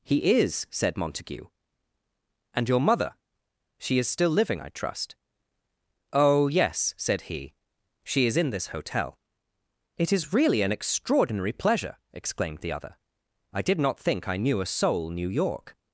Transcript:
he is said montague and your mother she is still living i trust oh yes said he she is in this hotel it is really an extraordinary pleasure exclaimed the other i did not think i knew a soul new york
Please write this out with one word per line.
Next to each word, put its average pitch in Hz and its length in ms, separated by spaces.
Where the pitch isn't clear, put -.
he 147 300
is 156 360
said - 280
montague 80 500
and 120 140
your 123 140
mother 147 340
she - 200
is 123 120
still 175 200
living 156 320
i 69 100
trust - 460
oh 143 360
yes 143 500
said 98 240
he 69 320
she 131 220
is 113 100
in 156 140
this 101 180
hotel 80 500
it 170 160
is 170 220
really 214 280
an 98 100
extraordinary 110 800
pleasure - 460
exclaimed 80 480
the 82 120
other - 260
i 98 100
did 180 180
not 139 200
think 107 280
i 92 100
knew 113 220
a 92 60
soul 90 440
new 87 180
york 120 480